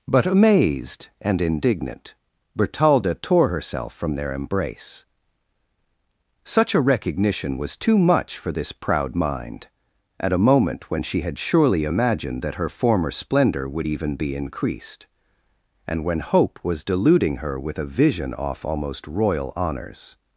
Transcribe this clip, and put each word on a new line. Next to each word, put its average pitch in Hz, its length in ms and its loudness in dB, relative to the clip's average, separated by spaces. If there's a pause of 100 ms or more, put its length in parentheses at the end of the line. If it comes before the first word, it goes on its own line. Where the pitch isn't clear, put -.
But 127 180 4
amazed 180 800 4 (140)
and 95 200 0
indignant, 82 720 -2 (400)
Bertalda 110 680 2
tore 170 280 4
herself 69 440 -6
from 78 220 -4
their 69 180 -4
embrace. 69 720 -6 (1400)
Such - 320 0
a 165 60 6
recognition 95 760 0
was 71 200 -6
too 220 200 2
much 175 400 2
for - 140 -6
this 76 200 -6
proud 71 440 -2
mind, 64 540 -4 (500)
at 92 140 -2
a 90 60 2
moment 110 520 2
when 80 120 -2
she - 180 -4
had 73 180 -6
surely 123 460 2
imagined 78 580 -2
that 76 140 -6
her 85 120 -4
former 98 420 0
splendor 80 580 0
would 78 200 -4
even 76 300 -2
be 69 200 -4
increased, 71 720 -6 (760)
and 82 180 -4
when 82 160 -2
hope - 440 0
was 85 200 -4
deluding 95 540 2
her 67 220 -6
with 73 180 -6
a 76 80 -4
vision 82 480 0
off 67 300 -6
almost 73 440 -4
royal 82 480 -2
honors. - 640 -6 (200)